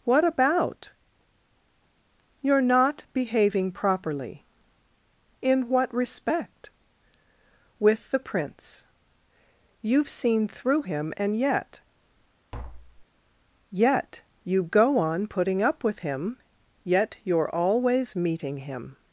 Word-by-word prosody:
"What 270 +6 +4
about?" 320 +1 +1 1.5
"You're 275 -1 +3
not 255 +4 +3
behaving 210 -7 +1
properly." 160 - -3 1.0
"In 260 -1 +2
what 255 -1 +1
respect?" 250 +7 -3 1.1
"With 215 +1 +3
the 265 - +2
prince. 265 - -6 1.0
You've 265 +6 +2
seen 225 -4 +1
through 275 +8 -1
him 155 - -5
and 205 +1 -1
yet... 270 +3 -1 1.9
yet 240 +7 +1 0.2
you 190 +1 +1
go 220 +10 +4
on 165 +1 0
putting 190 -1 -1
up 290 +6 +1
with 220 -2 -1
him, 165 - -5 0.5
yet 185 +4 +1
you're 165 -5 0
always 240 +8 +1
meeting 165 -5 -3
him. 135 -1 -11
220 Hz, 95 wpm, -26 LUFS, 180-260 Hz, 1.9 s, What